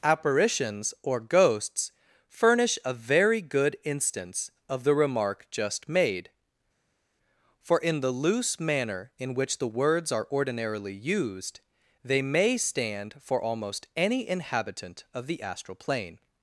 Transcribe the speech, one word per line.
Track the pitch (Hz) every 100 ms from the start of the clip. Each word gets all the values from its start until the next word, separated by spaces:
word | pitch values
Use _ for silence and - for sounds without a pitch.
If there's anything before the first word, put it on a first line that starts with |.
Apparitions | 151 156 151 135 220 - 120 104 107 -
or | 143 123
ghosts | 113 175 175 107 - - - _ _ _ _
furnish | - 226 240 240 -
a | 131
very | 123 113 151 208 226
good | 156 139 143 -
instance | 151 143 - - 90 - - _ -
of | 131
the | 131
remark | 147 147 117 101 101 -
just | - 104 - -
made, | 170 143 92 - _ _ _ _ _ _ _ _ _ _ _ _ _
for | - 170
in | 165 156
the | 131
loose | 127 160 233 240 -
manner | 160 143 113 95 104 _
in | 131
which | 127 135 -
the | 123
words | 113 143 165 156
are | 117 -
ordinarily | 139 131 120 113 107 101
used | 98 127 208 123 95 - - _ _ _ _
they | 120 135
may | 135 156 214
stand | 247 - - 113 101 104 147
for | - 131
almost | 113 113 104 - -
any | - 190 262 214
inhabitant | 185 - 120 104 - 90 - -
of | 127 127
the | 170
astral | 98 90 -
plane. | 92 - 131 90 95 _ _